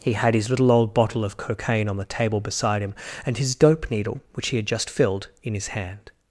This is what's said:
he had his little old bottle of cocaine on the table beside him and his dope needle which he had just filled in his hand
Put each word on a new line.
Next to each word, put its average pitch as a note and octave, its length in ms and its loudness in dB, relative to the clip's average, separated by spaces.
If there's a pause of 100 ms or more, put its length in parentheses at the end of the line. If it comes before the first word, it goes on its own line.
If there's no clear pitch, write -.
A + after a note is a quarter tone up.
he B2 100 0
had A#2 200 2
his A2 160 0
little B2+ 220 4
old A#2 240 4
bottle A#2 280 2
of G2 140 -4
cocaine A2 500 -2
on G2+ 100 -4
the G2 80 -6
table A2 360 -2
beside G#2 400 -2
him G2+ 140 -8 (280)
and A#2+ 140 -2
his C3 160 -2
dope D#3 380 4
needle G#2+ 320 -4 (100)
which - 140 -6
he B2+ 100 -2
had A2 80 -2
just A2 240 -4
filled G2 380 2 (160)
in A2+ 100 -4
his G2+ 140 -4
hand G2 420 -8 (200)